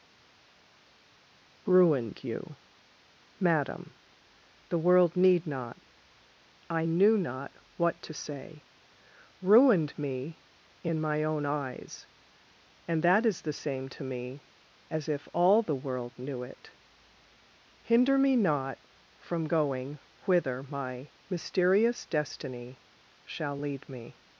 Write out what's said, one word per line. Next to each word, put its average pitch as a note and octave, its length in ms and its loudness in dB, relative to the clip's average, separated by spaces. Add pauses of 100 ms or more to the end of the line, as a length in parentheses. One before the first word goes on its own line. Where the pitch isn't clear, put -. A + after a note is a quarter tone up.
(1700)
Ruined E3 560 4
you, A#2+ 320 -6 (840)
Madam, D#3+ 520 -2 (760)
the E3+ 100 0
world F3 380 4
need F3+ 280 4
not, C3 320 -6 (960)
I E3 140 0
knew F#3 340 4
not C3+ 360 -4 (240)
what - 260 0
to - 100 -12
say. D3 520 -10 (760)
Ruined G3 560 4
me C#3 460 -4 (400)
in E3 180 -2
my D3+ 220 0
own D3+ 240 0
eyes; C#3+ 600 -6 (800)
and E3 140 0
that F#3 240 4
is G#3 160 0
the D3+ 120 -4
same C3+ 360 -4
to - 140 -12
me B2+ 400 -6 (480)
as D#3+ 180 -4
if C#3+ 240 -4
all F#3+ 300 4
the D#3 120 -2
world B2+ 440 -4
knew B2+ 240 -6
it, - 300 -14 (1080)
hinder B3+ 380 2
me C4+ 180 2
not C#3+ 400 0 (400)
from E3 320 -4
going C#3+ 520 -2 (260)
whither C#3 440 0
my C3+ 420 -8 (180)
mysterious F#3+ 760 0
destiny C3 760 -6 (420)
shall C#3+ 340 -6
lead C#3+ 320 -6
me. B2+ 300 -12 (240)